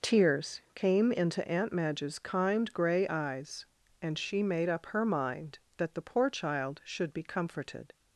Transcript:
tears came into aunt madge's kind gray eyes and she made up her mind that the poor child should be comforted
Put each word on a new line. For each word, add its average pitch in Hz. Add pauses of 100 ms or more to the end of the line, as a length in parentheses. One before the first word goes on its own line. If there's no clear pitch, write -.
tears 165 (140)
came 202
into 175
aunt 180
madge's 151
kind 202
gray 175
eyes 143 (380)
and 156
she 202
made 175
up 165
her 220
mind 147 (220)
that 165
the 160
poor 254
child 139
should -
be 160
comforted 156 (220)